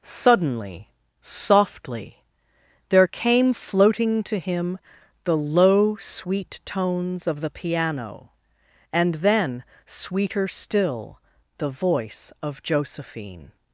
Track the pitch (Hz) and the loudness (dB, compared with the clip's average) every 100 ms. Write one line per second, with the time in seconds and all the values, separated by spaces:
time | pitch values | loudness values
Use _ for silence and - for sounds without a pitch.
0 | - - 247 233 160 117 101 85 - _ | -10 2 4 4 2 -2 -6 -12 -16 _
1 | _ _ - - - 101 104 - - 117 | _ _ -4 0 4 4 4 -4 -10 -10
2 | - _ _ _ _ _ _ _ _ 190 | -12 _ _ _ _ _ _ _ _ 4
3 | 185 - 240 247 254 240 - 190 208 214 | 4 0 0 2 2 0 -4 4 4 4
4 | 226 220 - 202 185 175 175 185 _ - | -2 -2 -2 -6 -4 -4 -4 -6 _ -20
5 | _ _ - 160 147 160 185 196 214 208 | _ _ -2 0 2 6 6 6 2 0
6 | - - 175 196 190 - - 190 185 180 | -6 -6 -4 -4 -4 -12 -8 -4 -2 -2
7 | 180 180 175 147 151 - 170 165 165 143 | -4 -4 -4 -4 -6 -6 -4 -2 -2 -4
8 | 110 104 - _ _ _ _ _ _ 170 | -8 -14 -20 _ _ _ _ _ _ 0
9 | 175 156 190 220 156 123 - _ - - | 0 2 2 2 0 -4 -12 _ -8 -6
10 | - 185 202 208 190 - - 208 180 120 | -4 -2 -2 -2 -4 -4 -2 0 0 -2
11 | 104 107 _ _ _ - 147 131 185 151 | -8 -16 _ _ _ -6 -6 -2 0 0
12 | 110 - - - 151 139 - 151 143 - | -2 -12 -16 -8 -8 -6 -2 0 -2 -10
13 | - 117 104 87 69 _ _ | -12 -12 -12 -14 -18 _ _